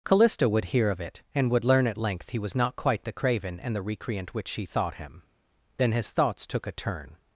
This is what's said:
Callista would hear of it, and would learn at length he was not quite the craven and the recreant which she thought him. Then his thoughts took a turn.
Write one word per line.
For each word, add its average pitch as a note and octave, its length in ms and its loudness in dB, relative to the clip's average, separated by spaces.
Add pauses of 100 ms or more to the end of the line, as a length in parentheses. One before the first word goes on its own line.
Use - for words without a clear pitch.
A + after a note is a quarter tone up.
Callista G3+ 460 6
would G#2+ 160 2
hear A2+ 240 2
of F2+ 100 -4
it, - 220 -10 (140)
and C3 160 2
would A#2+ 120 2
learn C3 240 6
at G#2 100 -2
length G#2 320 -4
he A#2+ 100 -4
was G#2 160 -4
not B2 200 0
quite - 280 0
the A2 100 -6
craven G2 460 -2
and A#2 160 -4
the G#2 60 -2
recreant G2+ 520 -4
which A2 140 -4
she - 180 -4
thought F2+ 300 -2
him. D#2 280 -14 (540)
Then A#2+ 140 2
his A2+ 180 -2
thoughts C3+ 360 0
took - 200 -6
a G2+ 60 -6
turn. D#2+ 460 -8 (180)